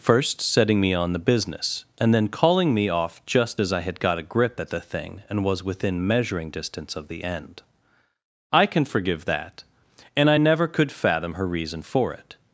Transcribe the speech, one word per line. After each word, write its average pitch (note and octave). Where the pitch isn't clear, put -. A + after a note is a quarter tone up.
"First B2+
setting G#2+
me F#2
on F2
the F2
business, G2
and A2+
then A2
calling E3+
me G#2
off E2+
just A#2
as F#2+
I F2+
had F2
got F2
a E2+
grip A#2
at -
the E2+
thing F2
and G#2
was F#2+
within F#2
measuring G2
distance -
of D#2
the E2+
end. F2
I F3
can E3+
forgive F2
that; D#2+
and D3
I D3+
never D#3
could D#3
fathom E2+
her F#2
reason E2
for F#2
it. -